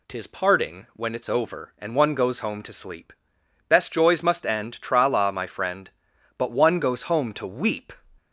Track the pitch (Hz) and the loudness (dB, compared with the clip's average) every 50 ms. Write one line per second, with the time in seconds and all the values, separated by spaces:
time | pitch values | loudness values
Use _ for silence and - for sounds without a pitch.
0 | _ - - 117 104 - - - 185 196 196 143 98 78 85 92 - _ _ - | _ -10 -10 -10 -10 -12 -8 0 4 4 4 4 2 -4 -4 -16 -20 _ _ -6
1 | 113 117 113 110 - - 107 123 113 101 - 76 80 - _ _ - 110 117 135 | -4 -4 -4 -6 -4 0 0 0 0 -2 -6 -12 -12 -16 _ _ -12 -2 2 2
2 | 147 151 151 135 123 123 123 - - 107 104 104 104 - 95 - - 98 87 82 | 2 4 4 2 0 0 0 -2 -4 -6 -6 -6 -10 -10 -10 -10 -8 -8 -12 -12
3 | - _ - _ _ _ _ _ _ _ _ _ _ _ 156 180 180 - - 165 | -14 _ -20 _ _ _ _ _ _ _ _ _ _ _ 2 2 2 0 2 4
4 | 160 170 175 156 165 175 - - - 101 110 107 104 113 117 - - - 139 123 | 4 4 4 4 2 0 0 0 -2 -2 -2 -2 -4 -8 -10 -14 -6 0 2 4
5 | 127 139 131 107 101 101 98 95 92 92 - - 95 90 90 95 95 - _ _ | 4 4 2 2 2 2 0 -2 -6 -6 -6 -4 -4 -4 -4 -8 -14 -18 _ _
6 | _ _ _ _ _ _ _ - 127 113 117 127 151 160 175 175 143 131 123 - | _ _ _ _ _ _ _ -4 -4 -2 2 4 4 4 4 2 0 0 -2 -2
7 | - - 170 160 131 113 101 - 110 95 98 120 170 226 110 82 _ - - _ | -2 0 0 0 0 -2 -6 -8 -10 -10 -8 -2 -2 -2 -2 -2 _ -20 -20 _
8 | _ _ - _ _ _ | _ _ -20 _ _ _